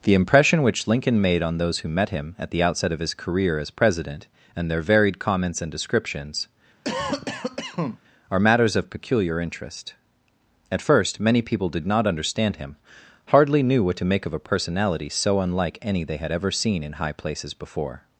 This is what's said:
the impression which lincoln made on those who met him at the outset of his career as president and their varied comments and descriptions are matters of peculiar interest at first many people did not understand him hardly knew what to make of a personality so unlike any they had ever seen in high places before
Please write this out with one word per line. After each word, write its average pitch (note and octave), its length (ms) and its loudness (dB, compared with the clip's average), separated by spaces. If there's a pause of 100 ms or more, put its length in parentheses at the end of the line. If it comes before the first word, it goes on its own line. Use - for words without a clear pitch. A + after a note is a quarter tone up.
the G2+ 120 6
impression C#3 480 6
which A2 240 0
lincoln A#2 340 2
made F2 220 4
on E2 160 -2
those E2+ 200 0
who E2+ 100 -8
met F#2 200 0
him D#2+ 300 -6
at D#2 100 -6
the E2+ 140 2
outset F2 280 0
of D#2+ 80 -4
his D#2+ 140 -4
career F2 460 0
as D2 100 -8
president E2 560 0 (300)
and E2+ 160 -2
their E2 100 0
varied G2+ 380 4
comments F2+ 420 -2
and D#2+ 100 -6
descriptions D2+ 760 -6 (1800)
are F#2+ 80 2
matters A2+ 360 4
of F#2 160 -2
peculiar F2 500 -2
interest - 540 -10 (760)
at F#2+ 120 -4
first A#2 400 2
many A2+ 200 4
people G2 280 -2
did D#2+ 180 -4
not G#2+ 180 0
understand G2 520 -2
him D2 180 -12 (520)
hardly C#3+ 360 6
knew B2+ 180 4
what F2+ 140 2
to - 80 -6
make F#2+ 220 0
of D#2 80 -4
a D#2 60 -6
personality F2 680 -2
so G2+ 320 0
unlike F2+ 420 -2
any F#2+ 220 -2
they D2+ 140 -6
had D#2 160 -4
ever F2+ 180 -2
seen F#2 320 -2
in D2 100 -10
high D2+ 200 -4
places D2+ 400 -8
before D2 500 -8 (160)